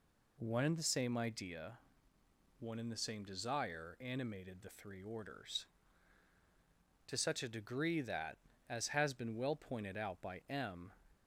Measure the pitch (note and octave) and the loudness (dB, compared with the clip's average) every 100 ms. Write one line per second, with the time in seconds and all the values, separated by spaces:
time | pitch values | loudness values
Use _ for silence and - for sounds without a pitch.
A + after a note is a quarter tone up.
0 | _ _ _ - A2+ A#2 D3 E3 D3+ C#3+ | _ _ _ -6 0 4 4 4 4 4
1 | B2 A#2+ A#2 A2+ F#2+ E2 E2 B2 - - | 4 4 2 0 -4 -4 -6 -10 -18 -20
2 | - _ - _ - - A2+ A2+ A#2 A2 | -20 _ -20 _ -20 -8 -4 -2 -2 -2
3 | - A2 G2+ F#2+ A#2 C#3+ A2+ E2 E2 - | -2 -2 -4 -2 2 2 2 -2 -8 -6
4 | B2+ C3 A#2+ G2 F#2 F#2 G2 - G#2 F#2+ | -2 0 0 -2 -8 -10 -12 -12 -10 -8
5 | G2+ A2+ G2 A1 - - - - - - | -6 -6 -6 -10 -4 -4 -4 -20 -20 -20
6 | - - - - - - _ _ _ _ | -20 -20 -20 -20 -20 -20 _ _ _ _
7 | - B2+ - D#3 B2+ A2+ G#2+ B2 D#3+ E3 | -4 2 2 2 0 -4 -2 2 4 2
8 | A#2+ E2+ D#2 - - - - A#2 - D3 | 2 0 0 -6 -18 -20 -6 -2 2 4
9 | D3 B2+ A#2 A2 C3 D#3 - A#2+ G2+ G2 | 4 2 -2 2 2 0 -2 -2 0 0
10 | G#2+ F2+ G2 F2+ - C#3 A#2 F2 F2+ - | -2 -2 -4 -6 -2 0 0 -2 -10 -14
11 | - - | -20 -20